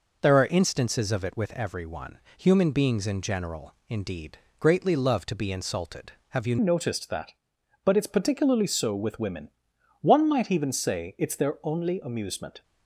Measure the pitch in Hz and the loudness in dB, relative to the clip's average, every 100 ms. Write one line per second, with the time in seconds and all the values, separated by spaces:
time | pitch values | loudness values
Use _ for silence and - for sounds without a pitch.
0 | _ _ 151 139 131 175 190 - 120 - | _ _ 6 6 6 2 2 0 -2 -2
1 | 101 107 92 - 104 - 104 92 82 80 | -2 -2 -4 -4 -6 -6 -6 -6 -10 -10
2 | 64 - _ - 180 190 170 135 139 113 | -12 -16 _ 0 4 4 4 2 0 0
3 | 98 98 92 95 85 80 - _ _ 110 | -2 -4 -4 -4 -4 -10 -14 _ _ -8
4 | 95 87 76 - _ _ 151 180 190 151 | -6 -8 -10 -18 _ _ 2 2 2 0
5 | 131 107 - 107 101 92 - 98 85 - | 2 0 -2 -6 -4 -4 -6 -6 -8 -12
6 | - - _ 135 123 120 190 170 - - | -18 -20 _ -6 -2 2 2 2 0 -4
7 | - 82 78 _ _ _ _ _ - 196 | -6 -8 -8 _ _ _ _ _ 2 2
8 | 196 202 233 269 285 240 202 - 120 101 | 2 0 0 2 2 2 0 0 -2 -2
9 | 107 - 107 82 73 _ _ _ _ _ | -4 -2 -6 -6 -12 _ _ _ _ _
10 | 147 285 311 285 208 180 139 - - 92 | 4 6 6 2 2 0 0 -2 -2 -4
11 | 85 - 165 - 143 147 160 165 170 185 | -6 -6 -6 -2 -2 -2 -4 -4 -2 -4
12 | 131 117 98 - 71 - _ _ | -4 -6 -6 -8 -12 -16 _ _